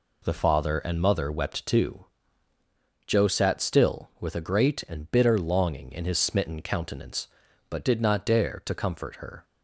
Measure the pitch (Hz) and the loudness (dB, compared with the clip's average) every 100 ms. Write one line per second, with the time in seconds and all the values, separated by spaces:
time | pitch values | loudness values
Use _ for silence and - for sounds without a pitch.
0 | _ _ - 80 85 76 76 76 85 85 | _ _ -4 0 2 2 2 -2 -2 0
1 | 92 85 73 76 71 - - 117 73 71 | 2 2 -2 -2 -4 -6 0 0 0 -6
2 | - _ _ _ _ _ _ _ _ _ | -20 _ _ _ _ _ _ _ _ _
3 | - 101 101 - 95 - - 143 98 - | 0 4 4 4 0 0 2 4 4 0
4 | - _ 85 85 82 98 135 147 - 80 | -14 _ -6 -6 -2 0 0 -2 -10 -10
5 | 76 123 120 110 82 92 87 69 69 - | 0 2 4 4 2 2 2 -2 -10 -6
6 | 87 87 - 101 80 80 - 92 82 67 | -2 -2 0 0 -2 -6 -4 -4 -4 -10
7 | 64 - - _ _ _ _ 80 127 117 | -10 -10 -12 _ _ _ _ -4 0 2
8 | 110 104 - 113 82 - - 95 95 82 | 2 0 2 2 0 -4 -8 -4 -2 -4
9 | - - - - _ _ | -10 -10 -14 -14 _ _